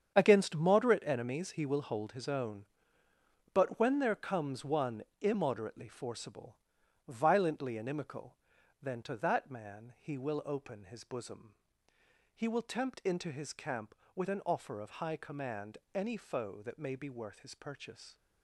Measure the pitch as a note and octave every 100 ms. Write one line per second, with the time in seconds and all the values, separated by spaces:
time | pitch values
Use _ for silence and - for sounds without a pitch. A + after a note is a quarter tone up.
0 | _ G3+ F#3+ G3+ F#3 D#3 E3+ G#3 B3 G3+
1 | - B2+ A#2+ C#3 F#3 - C#3+ C#3+ C#3 A2
2 | G#2+ C3+ A#2+ C#3 A2+ G2+ G2 _ _ _
3 | _ _ _ _ _ G3 - - A#3 C#4+
4 | C4 - - F#3+ C#3+ B2+ C#3 D#3 B2+ A2
5 | - _ G3+ A3 D3 A2+ G#2+ - A2+ -
6 | B2 A2+ B2+ G#2+ B2+ - _ _ _ _
7 | - A2+ D#3 G3 F3 D3 C3+ A2+ A2+ D3+
8 | B2+ - C3+ _ _ _ _ _ C#3 A#2+
9 | A#2 A#2 E3 A#3 - B2 G#2 G#2 A#2 -
10 | - C#3 C3+ D3+ C#3+ C#3+ - G#2+ F#2 A2+
11 | - B2 - G2 - _ _ _ _ _
12 | _ _ _ _ A3+ A#3 - G#3+ C4 -
13 | F#3+ F3 F3 C#3 C#3+ - D#3 A#2+ G#2+ -
14 | _ - F#3 G3 - D#3+ - G#2 G#2+ -
15 | E3 D#3 - C#3+ C3 G#2+ G#2 - _ G3+
16 | G#3+ A3 - C#3 G#2 G#2 G#2+ - C#3+ C3
17 | D3 A#2+ G#2+ - C3 - D3+ C3+ - A2+
18 | - - _ _